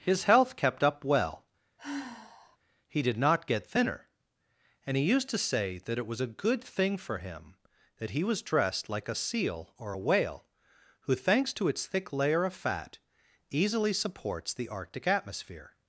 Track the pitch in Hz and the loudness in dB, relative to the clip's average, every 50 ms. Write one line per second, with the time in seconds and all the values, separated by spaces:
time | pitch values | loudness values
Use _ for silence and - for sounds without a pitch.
0 | - 180 190 180 - - 214 262 254 254 - - - 131 - - 143 147 147 - | 2 2 2 2 6 8 8 8 8 4 0 2 0 0 2 4 2 2 2 0
1 | - 135 143 127 95 78 - - _ _ _ _ _ _ _ _ - 285 285 277 | 0 2 4 4 4 0 -4 -10 _ _ _ _ _ _ _ _ -12 -8 -8 -8
2 | 262 247 233 226 220 - - - - - _ _ _ _ _ _ _ _ - 151 | -8 -8 -14 -16 -18 -20 -20 -20 -20 -20 _ _ _ _ _ _ _ _ -4 0
3 | 131 123 113 110 135 147 165 160 - - 120 107 - - - 247 247 113 78 - | 0 0 0 2 2 2 2 2 0 -2 -2 -2 -2 -2 0 0 0 0 -2 -6
4 | - _ _ _ _ _ _ _ _ _ _ _ _ _ _ _ _ 139 135 135 | -12 _ _ _ _ _ _ _ _ _ _ _ _ _ _ _ _ -2 0 2
5 | 139 170 240 269 254 - - - - - - 113 101 95 92 90 - - 117 117 | 2 2 2 2 0 -2 -4 -4 -2 0 0 0 0 -2 -4 -8 -4 -4 -4 -4
6 | 117 104 117 107 127 117 110 - - 220 262 240 - - - - 185 196 202 185 | -2 -4 -2 -4 -4 -4 -4 -2 0 0 0 0 -2 -8 -2 0 0 0 0 -4
7 | - - 110 90 90 92 82 78 80 87 - _ _ _ _ _ _ _ _ _ | -4 -6 -6 -6 -6 -8 -10 -10 -14 -18 -20 _ _ _ _ _ _ _ _ _
8 | 117 110 98 143 180 220 226 - - - 160 147 107 95 - - - - 104 104 | -8 -2 -2 0 0 0 0 -2 -2 0 2 4 4 2 0 -4 -6 -4 -6 -4
9 | - - 113 - - - - 233 196 113 87 82 82 - _ - 117 104 98 95 | -4 -4 -6 -6 -6 -4 -2 -2 -2 -2 -2 -4 -10 -14 _ -12 -8 -8 -6 -2
10 | 98 127 185 208 143 87 73 - _ _ _ _ _ _ _ _ _ _ _ _ | 2 2 2 2 2 -2 -6 -12 _ _ _ _ _ _ _ _ _ _ _ _
11 | _ - 131 - - - 175 175 175 - - - 208 156 131 - - - - 190 | _ -2 -2 0 4 2 4 4 2 0 -2 -2 0 0 0 -2 -6 -4 -4 -4
12 | 190 - - 139 139 147 156 165 180 185 180 - - 131 98 82 78 - - - | -4 -4 -2 0 2 2 2 2 0 -2 -4 -4 -2 -2 -2 -2 -6 -10 -18 -20
13 | _ _ _ _ _ _ _ _ _ _ - 143 190 208 220 226 214 214 196 - | _ _ _ _ _ _ _ _ _ _ 0 0 2 2 2 0 0 0 0 -2
14 | - 202 - - - 107 90 82 - - - - 123 - 110 98 90 - - 127 | -4 -4 -6 -4 -6 -4 -4 -4 -6 -6 -6 -6 -6 -6 -6 -8 -8 -8 -10 -4
15 | - 180 196 202 - 104 - - - - 90 78 65 - _ _ _ | 0 2 0 0 0 -6 -12 -12 -12 -12 -14 -16 -16 -18 _ _ _